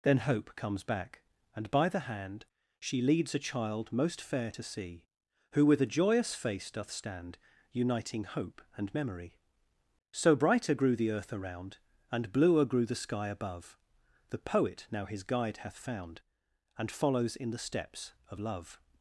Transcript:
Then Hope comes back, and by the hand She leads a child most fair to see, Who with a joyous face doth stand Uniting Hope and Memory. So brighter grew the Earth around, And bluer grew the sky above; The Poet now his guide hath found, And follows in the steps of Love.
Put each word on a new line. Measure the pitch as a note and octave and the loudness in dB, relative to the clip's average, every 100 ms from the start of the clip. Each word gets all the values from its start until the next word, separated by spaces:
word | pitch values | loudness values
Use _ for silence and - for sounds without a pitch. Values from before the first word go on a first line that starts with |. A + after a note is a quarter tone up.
Then | C#3 C3+ | 6 4
Hope | A2+ A2+ - | 4 -2 -2
comes | - G#2+ G2 | -8 -6 -4
back, | - G#2 F2 - _ _ _ | -2 -4 -4 -14 _ _ _
and | - G#2+ | -12 0
by | C#3 F3 | 2 2
the | F#3 | 0
hand | C3 G#2 F#2+ G2+ - _ _ _ | -6 -8 -8 -12 -14 _ _ _
She | - C3 | -4 0
leads | B2+ E3 D3+ | 4 2 2
a | C#3+ | -4
child | - C3 A2 G#2+ A2 | -4 -4 -2 -4 -4
most | A2+ E3 - | 0 0 -2
fair | - C#3 A2+ | -6 -4 -4
to | - | -8
see, | A2 - F2+ E2+ _ _ _ _ _ | -10 -8 -8 -12 _ _ _ _ _
Who | C#3+ | 4
with | D3 D3 | 6 6
a | |
joyous | B2+ C#3 F#3+ A#3 A3+ | 4 4 4 4 2
face | - A#2+ G2 - | -4 -4 -4 -6
doth | A2 G2+ | -10 -8
stand | - G#2+ F2+ F2 - _ _ _ | -8 -8 -8 -10 -14 _ _ _
Uniting | A#2+ B2 A#2+ - A2+ | 0 2 2 -2 -6
Hope | G2 D#3 F2+ - - - | -4 -4 -6 -8 -16 -6
and | G2+ | -4
Memory. | D3+ C3 F2+ F2 _ _ _ _ _ _ _ _ | -2 -4 -6 -12 _ _ _ _ _ _ _ _
So | - E3+ | 2 4
brighter | C#3+ D#3 A#3+ - | 6 6 4 2
grew | D3 C3+ | 4 4
the | A#2 A2 | 4 2
Earth | G#2+ - | -2 -6
around, | G#2 F#2+ F2 F#2+ - _ _ _ | -8 -8 -8 -12 -14 _ _ _
And | A#2+ G#2+ | -4 -2
bluer | C3 E3+ D#3+ | 4 6 6
grew | B2+ B2 | 4 2
the | A#2 | 2
sky | B2 - G#2+ G#2 | -2 -4 -4 -4
above; | G2+ G2+ F2 - - _ _ _ _ _ | -6 -8 -8 -14 -20 _ _ _ _ _
The | - | -8
Poet | - G#3+ B2 - - | 0 2 2 -2 -8
now | G#2+ | -6
his | G2 G#2 | -4 -8
guide | F#2+ B2 A2+ - | -2 -2 -2 -4
hath | - - | -12 -10
found, | - A2 F2 E2 _ _ _ _ _ - | -8 -8 -8 -14 _ _ _ _ _ -6
And | A2 | -6
follows | - D3 B2+ A#2 | 0 2 2 0
in | - A#2 | -2 -6
the | A#2 | -6
steps | - A#2 D#2+ - - _ _ | -6 -6 -6 -12 -16 _ _
of | G2+ | -8
Love. | G#2+ F#2+ E2 - _ _ | -6 -6 -10 -20 _ _